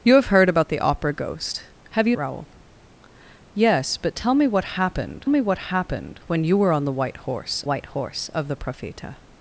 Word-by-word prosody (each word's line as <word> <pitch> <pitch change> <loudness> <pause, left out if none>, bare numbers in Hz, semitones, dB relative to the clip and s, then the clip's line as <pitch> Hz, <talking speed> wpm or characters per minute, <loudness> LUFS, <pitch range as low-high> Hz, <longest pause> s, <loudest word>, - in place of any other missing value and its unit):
You 245 +2 +9
have 275 -1 +7
heard 190 -2 +7
about 165 -3 +3
the 150 - -2
Opera 145 0 0
ghost, - - -5 0.3
have 225 0 +2
you 240 - +4
Raoul?" - - -7 1.1
"Yes, 210 -10 +3
but 170 - -4
tell 250 +3 +1
me 290 0 +5
what 195 -7 +1
happened 185 0 -3
me 290 0 +4
what 195 -6 0
happened 185 0 -4
when 165 -1 0
you 180 +5 +3
were 195 -4 +4
on 145 -2 +1
the 140 - -1
white 130 -1 -3
horse - - -4
white - - -3
horse - - -5
of 155 -3 -3
the 145 - -4
Profeta?" - - -11
185 Hz, 200 wpm, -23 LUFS, 160-225 Hz, 1.1 s, You